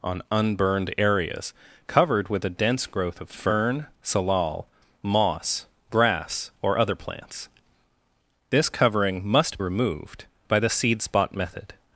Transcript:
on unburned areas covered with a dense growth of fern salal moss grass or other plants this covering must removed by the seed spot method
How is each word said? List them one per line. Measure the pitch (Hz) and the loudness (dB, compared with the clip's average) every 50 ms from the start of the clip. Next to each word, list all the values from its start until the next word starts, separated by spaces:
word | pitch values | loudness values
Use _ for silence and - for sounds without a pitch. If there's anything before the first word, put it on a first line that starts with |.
| - | -4
on | 92 90 90 - _ | -4 -6 -6 -4 _
unburned | 107 107 110 110 104 95 98 95 98 98 95 - - | 0 2 2 2 2 2 2 2 2 0 -2 -2 0
areas | - 104 104 101 95 85 - - - - - _ _ - - - _ _ | 2 2 2 2 2 0 -4 -6 -10 -10 -12 _ _ -20 -20 -20 _ _
covered | - - 147 175 160 127 104 95 - | 2 4 4 4 4 2 0 0 0
with | 107 95 92 | -2 -2 -2
a | 95 | -4
dense | 90 - 107 113 127 127 - | -2 0 0 0 0 -2 -4
growth | - - 101 90 87 - - | -6 -4 -2 -2 -2 -4 -8
of | 92 - | -16 -14
fern | - - - - 107 107 110 120 127 147 151 - _ _ | -14 -2 0 2 2 2 2 0 -2 -4 -6 -10 _ _
salal | _ - - 104 92 92 95 92 85 78 - 85 - _ _ _ _ _ _ _ - | _ -2 0 0 2 2 2 2 2 0 -4 -6 -10 _ _ _ _ _ _ _ -4
moss | 101 101 107 107 92 78 80 - - - - - _ _ _ _ _ | 2 4 4 4 2 0 -2 -6 -6 -6 -6 -8 _ _ _ _ _
grass | - 110 117 113 92 80 85 - - - - - _ _ | 2 4 4 4 2 -2 -6 -8 -10 -10 -10 -12 _ _
or | - 98 101 - | -2 0 2 2
other | 113 98 92 | 0 0 -2
plants | - - - - - - - - - - - _ _ _ _ _ _ _ _ _ _ _ _ _ _ _ _ _ _ _ _ | -6 -8 -12 -12 -12 -14 -16 -16 -16 -16 -18 _ _ _ _ _ _ _ _ _ _ _ _ _ _ _ _ _ _ _ _
this | - 139 156 - | 0 0 0 0
covering | - - 135 117 104 104 101 98 95 92 98 | 2 2 2 4 4 2 0 0 0 -2 -2
must | 104 110 143 156 - - | 2 2 2 2 0 -4
removed | - 98 90 90 104 127 107 80 73 - - - - - _ _ _ _ | -4 -4 -2 0 -2 -2 -2 -4 -6 -10 -16 -18 -20 -20 _ _ _ _
by | _ 107 107 | _ 2 2
the | 110 110 | 2 2
seed | - - - 117 113 110 | 0 0 0 0 0 0
spot | - - - 101 95 - - | -4 0 0 0 0 0 -2
method | 98 92 87 - - - - - _ _ _ _ | -6 -6 -6 -6 -14 -16 -16 -20 _ _ _ _